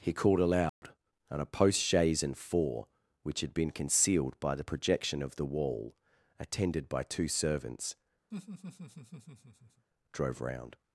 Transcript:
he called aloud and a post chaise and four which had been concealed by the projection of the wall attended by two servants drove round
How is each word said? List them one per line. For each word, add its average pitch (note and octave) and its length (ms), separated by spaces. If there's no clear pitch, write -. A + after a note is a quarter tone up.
he F2 120
called G2 260
aloud F2 500
and C#2+ 100
a D2 60
post G2 340
chaise E2 440
and C#2 120
four C2+ 520
which D2 200
had C#2+ 120
been D#2+ 160
concealed D2 680
by C#2+ 160
the C#2+ 80
projection D#2 600
of C#2 140
the D2 80
wall C2+ 500
attended D#2+ 480
by C2+ 160
two - 240
servants C#2+ 720
drove B1+ 280
round A#1+ 360